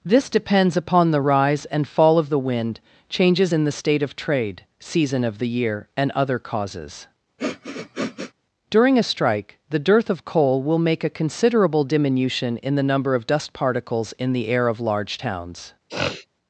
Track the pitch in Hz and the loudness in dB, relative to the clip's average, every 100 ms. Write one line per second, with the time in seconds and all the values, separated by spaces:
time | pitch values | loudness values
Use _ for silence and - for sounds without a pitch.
0 | 175 240 - 214 - 196 185 165 - 180 | 4 2 2 -4 2 4 4 2 2 4
1 | 165 151 139 139 139 147 - 151 143 - | 4 2 2 4 2 0 -2 -4 -2 4
2 | 160 165 147 147 131 120 113 110 _ _ | 6 6 2 -2 -2 -2 -4 -6 _ _
3 | _ - 180 180 185 160 151 - 160 147 | _ 2 2 4 2 2 0 -2 -2 0
4 | 139 - - 139 107 92 _ _ - 170 | -2 -6 -2 -2 -2 -8 _ _ -4 -2
5 | 143 131 120 107 123 120 117 104 - - | 0 0 -2 -2 -4 -2 -2 -4 -6 -4
6 | 139 139 139 123 - 110 101 90 73 - | -2 0 -2 -2 -4 -6 -6 -8 -14 -16
7 | - _ _ _ - - - - - - | -20 _ _ _ -8 -8 -14 -14 -14 -8
8 | - - - _ _ _ _ 214 254 262 | -8 -8 -16 _ _ _ _ 2 4 2
9 | - - 135 107 - _ _ 156 143 220 | 0 -2 0 -2 -6 _ _ -2 2 2
10 | 220 175 - 170 139 131 139 165 165 160 | 2 -6 -2 0 2 2 0 0 0 0
11 | 156 - 156 - 233 226 185 151 135 156 | -4 -4 -6 0 2 4 2 2 2 2
12 | 143 131 127 - 123 117 135 143 139 135 | 2 2 0 -2 -4 -4 -2 0 0 0
13 | 135 127 110 147 - - 135 120 - 117 | 0 -2 0 -2 -4 -2 -2 -2 -4 -4
14 | 110 - 127 127 107 123 120 117 113 104 | -4 -6 -2 -2 0 0 0 0 -2 -2
15 | 101 - 127 92 87 85 - _ _ - | -4 -6 -6 -6 -8 -14 -20 _ _ -6
16 | - - - _ | -6 -6 -20 _